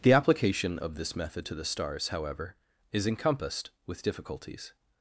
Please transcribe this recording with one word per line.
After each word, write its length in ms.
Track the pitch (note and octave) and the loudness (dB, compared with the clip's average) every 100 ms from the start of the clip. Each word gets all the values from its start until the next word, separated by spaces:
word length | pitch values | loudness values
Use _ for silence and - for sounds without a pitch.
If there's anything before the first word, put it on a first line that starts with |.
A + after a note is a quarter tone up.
The 100 | B2 | 10
application 640 | C3+ - - G2+ F#2+ F#2 D#2+ | 8 8 4 4 2 -2 -2
of 160 | D#2+ | -6
this 200 | D#2+ E2 | -6 -6
method 320 | F2 D#2+ F2 - | -4 -6 -6 -8
to 80 | |
the 100 | D#2+ | -6
stars, 440 | D#2+ - D2+ D2 - | -6 -4 -4 -4 -6
however, 480 | F2 D2 C#2+ F#2 - _ _ _ | -4 -6 -6 -10 -12 _ _ _
is 160 | G#2+ G2+ | -2 0
encompassed 640 | A2 D#3 C#3+ C#2+ - - _ - | 0 0 0 -4 -6 -10 _ -10
with 160 | F2 | -4
difficulties. 720 | G#2+ - - D2 - - - _ _ _ | -4 -4 -10 -10 -10 -12 -14 _ _ _